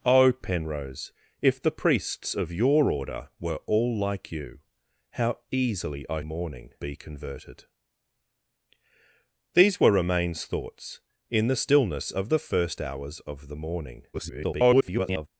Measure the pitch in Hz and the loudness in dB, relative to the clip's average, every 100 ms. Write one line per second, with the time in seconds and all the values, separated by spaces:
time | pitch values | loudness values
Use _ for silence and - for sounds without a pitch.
0 | 123 131 131 123 - 87 78 73 69 65 | 6 6 6 2 -2 -2 -2 -4 -6 -10
1 | - _ _ _ 139 - 160 - 175 135 | -14 _ _ _ 0 2 -4 0 0 0
2 | - - - - 82 85 127 151 117 73 | -2 -10 -6 -4 -4 0 2 4 2 0
3 | 67 60 60 _ 85 78 - 107 123 110 | -4 -8 -10 _ -6 -4 0 0 2 0
4 | 101 101 - 80 65 60 _ _ _ _ | -2 -4 -6 -8 -8 -14 _ _ _ _
5 | _ - 117 - _ 131 127 98 78 71 | _ -2 -2 -2 _ -2 0 -2 -4 -6
6 | - 80 76 80 85 65 57 _ 76 71 | -4 -6 -4 -4 -6 -8 -14 _ -8 -8
7 | - 71 71 67 - - _ _ _ _ | -12 -10 -8 -10 -12 -18 _ _ _ _
8 | _ _ _ _ _ _ _ _ _ _ | _ _ _ _ _ _ _ _ _ _
9 | _ _ _ _ _ 175 202 - 127 101 | _ _ _ _ _ 4 4 6 4 6
10 | 87 90 87 80 - 80 64 _ - - | 2 2 0 -4 -4 -6 -6 _ -18 -18
11 | _ _ _ 113 113 131 - 143 110 73 | _ _ _ 0 0 -2 4 4 4 -2
12 | - - 104 156 - 92 87 - 71 69 | -4 -4 -2 -2 0 0 0 -2 -6 -6
13 | 71 78 - 71 71 73 80 87 69 57 | -8 -10 -10 -10 -10 -8 -4 -4 -6 -12
14 | - - 78 67 76 80 123 127 - 101 | -10 -10 -8 -4 -4 4 6 6 4 -2
15 | 117 95 76 | -2 -4 -6